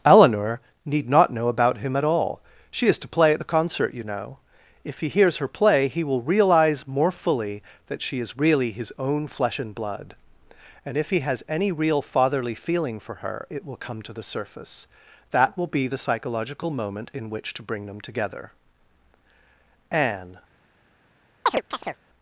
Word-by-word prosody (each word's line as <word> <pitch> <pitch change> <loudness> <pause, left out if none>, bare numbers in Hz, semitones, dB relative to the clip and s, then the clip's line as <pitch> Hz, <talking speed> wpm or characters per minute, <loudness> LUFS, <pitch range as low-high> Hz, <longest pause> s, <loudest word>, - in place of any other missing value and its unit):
"Eleanor 115 - +8 0.2
need 150 -2 -1
not 140 0 +7
know 120 0 -2
about 120 +1 +3
him 135 -1 -4
at 140 - +1
all. 160 +2 +1 0.3
She - - 0
is - - +6
to - - -9
play 160 -2 +5
at 155 - -4
the - - -7
concert, 160 0 +1
you 120 - -8
know. 100 -2 -8 0.5
If - - -9
he 155 - -1
hears 190 -2 +5
her 135 -3 -3
play 170 -11 +4
he 165 +4 -3
will 130 -4 -1
realize 160 - +5
more 140 +6 +2
fully 105 - -3 0.3
that - - -6
she 130 - -3
is 120 +2 -6
really 145 -6 +4
his 115 +1 -8
own 145 +3 -1
flesh 125 -1 -2
and 110 -6 -7
blood, 105 -3 -8 0.7
and - - -6
if 155 +4 -1
he 185 - +3
has 135 -4 -3
any 190 +6 0
real 155 -3 +1
fatherly 130 -3 +1
feeling 155 -5 -3
for - - -12
her - - -8
it - - -9
will - - -11
come 115 -3 -9
to - - -11
the - - -11
surface. - - -7 0.4
That 135 - +4
will 175 0 -2
be 145 -5 -1
the 135 +1 -5
psychological 120 +8 -3
moment 110 -4 -6
in 110 -6 -9
which 110 0 -7
to - - -9
bring 105 -2 -7
them 100 +1 -13
together." - - -6 1.4
"Anne 90 -2 -1
135 Hz, 175 wpm, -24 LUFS, 115-155 Hz, 1.4 s, Eleanor